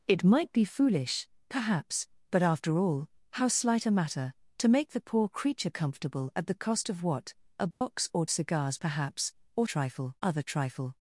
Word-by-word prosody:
It 190 -3 +4
might 265 - +6
be 230 -3 +4
foolish, 190 - +1 0.2
perhaps; 220 - -1 0.2
but 185 -1 +4
after 165 -1 +2
all, 155 -6 +1 0.2
how 255 0 +1
slight 230 -1 +3
a 225 - +3
matter. 150 -9 0 0.2
To 240 - +2
make 280 +6 +5
the 245 - -3
poor 220 -2 +1
creature 280 -5 -1
comfortable 135 -4 -4
at 180 -2 -3
the 190 - -3
cost 225 +1 0
of 175 -6 -5
what, 165 -7 -2 0.3
a - - +1
box 255 +9 -2
or 170 -2 +1
cigars, 145 -5 0
perhaps, 150 -3 -2 0.2
or 235 0 +2
trifle 135 - -3
other 165 -7 0
trifle. 135 -2 -4
175 Hz, 170 wpm, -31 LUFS, 145-225 Hz, 0.3 s, might